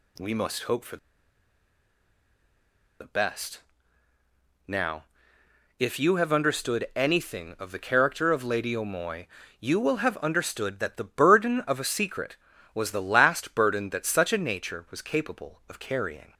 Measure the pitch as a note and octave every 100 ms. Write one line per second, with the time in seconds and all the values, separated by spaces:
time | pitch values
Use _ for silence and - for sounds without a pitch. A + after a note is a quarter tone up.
0 | _ - F#2+ A2 F#2+ - - A#2+ - -
1 | _ _ _ _ _ _ _ _ _ _
2 | _ _ _ _ _ _ _ _ _ _
3 | - G2+ G2+ - - - _ _ _ _
4 | _ _ _ _ _ _ - G2 E2+ D#2+
5 | - _ _ _ _ _ _ _ A#2+ -
6 | D#3 F#3 E3 D3+ D3+ - - A#2 A2+ -
7 | C#3 E3+ - G2 E2 - F#2+ F#2 - B2+
8 | C3+ - E3 D3+ B2 A#2 A#2+ A#2 G#2 F#2+
9 | E2+ E2 F#2 - - _ A2+ F3+ C4 B3
10 | B3 G#3 D#3 E3+ - - G2+ G2 G#2 -
11 | G#2 - D#3 G#3+ A#3+ B3 - C3 C3 -
12 | G3+ - D2 - _ - - A2 G#2+ G#2
13 | F#2+ A2+ D3 E3+ - - G#2+ G2+ G2+ F#2
14 | - - D#3+ A3 D#3 F#2 - E2+ - F#2
15 | - D#3 D3+ F2 D2 - - - - C3
16 | F#2+ D2 -